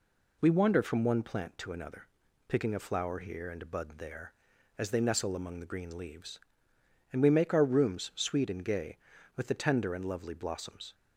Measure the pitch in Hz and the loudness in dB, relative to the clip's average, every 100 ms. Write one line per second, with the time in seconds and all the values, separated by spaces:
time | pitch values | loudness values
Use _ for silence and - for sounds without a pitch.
0 | _ _ _ _ 156 165 208 170 - 117 | _ _ _ _ 4 6 6 4 2 2
1 | 117 117 113 107 82 - - 85 78 - | 4 2 0 -6 -6 -10 -10 -8 -8 -12
2 | - _ _ _ - 127 113 101 - 95 | -20 _ _ _ -4 -2 0 -4 -2 -2
3 | 90 90 92 85 87 85 82 87 80 76 | -2 -6 -8 -8 -8 -10 -8 -6 -8 -10
4 | 80 78 82 _ _ _ _ - 107 117 | -12 -12 -16 _ _ _ _ -6 0 2
5 | 117 110 107 90 90 87 85 92 87 85 | 2 2 0 -4 -6 -8 -8 -8 -8 -8
6 | 87 80 90 - _ _ _ _ _ _ | -10 -12 -16 -18 _ _ _ _ _ _
7 | _ 131 143 151 170 165 139 131 123 90 | _ 4 6 6 4 4 6 6 4 0
8 | - - - 143 127 92 90 98 78 - | -10 -6 -2 0 0 -2 -2 -2 -2 -12
9 | _ - - - - 131 151 131 101 90 | _ -20 -14 -8 -4 0 2 2 0 -2
10 | 95 90 85 80 87 78 - - - _ | -4 -6 -6 -6 -6 -6 -8 -14 -18 _
11 | _ | _